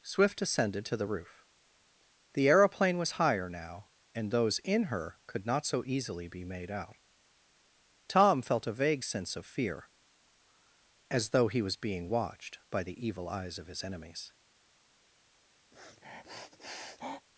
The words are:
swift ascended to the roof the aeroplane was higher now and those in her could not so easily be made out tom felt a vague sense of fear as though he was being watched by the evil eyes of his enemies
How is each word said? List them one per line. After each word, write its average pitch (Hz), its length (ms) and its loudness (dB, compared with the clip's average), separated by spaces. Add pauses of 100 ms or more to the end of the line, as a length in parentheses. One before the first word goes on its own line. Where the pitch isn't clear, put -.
swift - 380 2
ascended 104 420 0
to 117 140 -4
the 104 80 0
roof 101 400 -6 (880)
the 135 160 4
aeroplane 185 480 6
was 170 160 -2
higher 107 380 2
now 87 380 -10 (260)
and 107 180 -2
those 117 280 4
in 214 240 0
her 95 420 -4
could 98 180 -6
not 123 220 0
so 127 200 -2
easily 120 400 -4
be 90 200 -10
made 90 240 -8
out 98 260 -6 (1120)
tom 185 320 6
felt 120 260 0
a 117 60 -2
vague 135 320 0
sense - 340 -6
of 87 80 -10
fear 87 460 -4 (1200)
as 120 200 0
though 123 180 6
he 110 140 0
was 95 140 -2
being 92 360 -4
watched - 480 -4 (120)
by 98 120 0
the 92 240 -8
evil 92 220 -4
eyes 90 300 -6
of 85 100 -14
his 87 140 -10
enemies 85 520 -10 (3000)